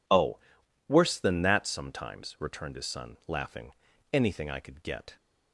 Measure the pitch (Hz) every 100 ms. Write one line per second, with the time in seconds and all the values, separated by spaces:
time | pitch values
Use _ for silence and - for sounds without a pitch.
0 | _ - 78 - _ _ _ _ - 147
1 | 175 - 101 87 92 101 - - 69 -
2 | 57 50 - - 76 - 73 65 - 67
3 | 60 57 - 78 67 - 58 _ _ _
4 | _ 143 117 - 73 67 - 69 - 64
5 | - - _ _ _